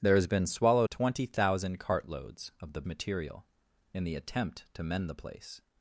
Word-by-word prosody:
There 100 -1 +8
has 95 -2 +5
been 95 -2 +2
swallowed 115 +3 +6
twenty 125 +1 0
thousand 95 -4 +1
cartloads - - -4
of - - -13
the - - -6
material 90 -8 -5 0.5
in 95 -1 -3
the 80 -2 -3
attempt 70 - -4
to 85 - -8
mend 90 +1 -2
the 80 - -8
place. - - -13
95 Hz, 175 wpm, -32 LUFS, 90-110 Hz, 0.5 s, There